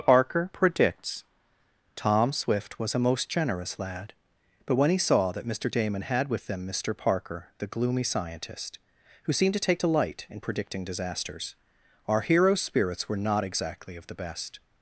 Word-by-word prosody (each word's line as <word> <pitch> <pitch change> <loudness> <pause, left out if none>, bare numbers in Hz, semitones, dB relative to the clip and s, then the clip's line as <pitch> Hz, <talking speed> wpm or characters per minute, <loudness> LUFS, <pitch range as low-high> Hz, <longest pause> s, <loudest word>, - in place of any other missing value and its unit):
PARKER 130 +8 +6
PREDICTS 185 -3 +2 0.7
Tom 110 +5 +3
Swift 105 -8 -1
was 110 +1 -1
a - - +2
most 125 +1 +2
generous 110 - -1
lad, 95 +1 -8 0.5
but - - +2
when 140 +4 +5
he 185 - +4
saw 95 - +4
that 90 - -8
Mister 110 -2 -2
Damon 105 -4 -1
had 130 +5 0
with 115 -5 -3
them 95 -3 -5
Mister 95 -1 -2
Parker, - - -2
the 105 - -5
gloomy 125 +4 0
scientist, 85 -8 -4 0.4
who 155 - 0
seemed 190 +5 +4
to 205 - 0
take 180 -3 +2
delight 165 -3 +1
in - - -11
predicting 95 -1 -5
disasters, 90 -1 -5 0.5
our 110 +1 +3
hero's 185 - +5
spirits 90 -1 0
were 105 - -2
not 105 0 +1
exactly 95 -1 -5
of 85 - -15
the - - -11
best. - - -8
115 Hz, 165 wpm, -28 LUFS, 95-145 Hz, 0.7 s, PARKER